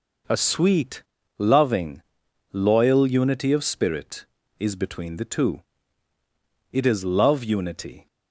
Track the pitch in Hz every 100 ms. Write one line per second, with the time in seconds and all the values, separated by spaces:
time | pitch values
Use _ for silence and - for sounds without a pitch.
0 | _ _ _ 117 - - 185 180 127 -
1 | _ _ _ - 104 139 143 107 80 71
2 | _ _ _ _ _ 98 98 110 123 135
3 | 135 127 131 131 135 147 - - 95 78
4 | - - - _ _ _ 107 95 95 -
5 | 85 82 113 - 123 73 _ _ _ _
6 | _ _ _ _ _ _ _ 131 127 104
7 | 92 92 127 147 113 104 87 82 - 64
8 | _ _ _